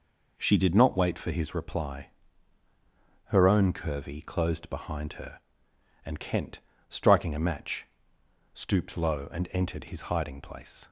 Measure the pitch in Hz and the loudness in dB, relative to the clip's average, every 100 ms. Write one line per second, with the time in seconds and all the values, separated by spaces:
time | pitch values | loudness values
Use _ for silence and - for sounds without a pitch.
0 | _ _ _ _ - 98 92 95 127 - | _ _ _ _ 2 2 4 6 4 4
1 | 90 82 - 85 78 82 - 85 76 69 | 0 0 -4 -2 -2 -4 -4 -4 -4 -8
2 | - _ _ _ _ _ _ _ _ _ | -14 _ _ _ _ _ _ _ _ _
3 | _ _ _ 101 92 104 98 - 80 71 | _ _ _ 6 8 6 4 2 -4 -4
4 | 71 73 - - 82 82 - 71 - 76 | -6 -12 -6 0 0 0 -6 -10 -6 -6
5 | 76 - 67 - _ _ _ _ _ _ | -6 -8 -12 -14 _ _ _ _ _ _
6 | - 78 - 104 78 - _ _ _ - | -10 -8 -2 -2 -2 -12 _ _ _ 2
7 | 110 98 87 76 85 73 - - - _ | 6 6 4 0 0 -2 -8 -10 -12 _
8 | _ _ _ _ _ - - 95 - 82 | _ _ _ _ _ -8 0 0 0 -2
9 | 80 73 71 82 90 92 90 82 - 80 | 0 0 -4 -6 -2 0 0 -4 -10 -12
10 | - 87 76 67 - - - - - | -2 -2 -2 -8 -12 -14 -12 -14 -14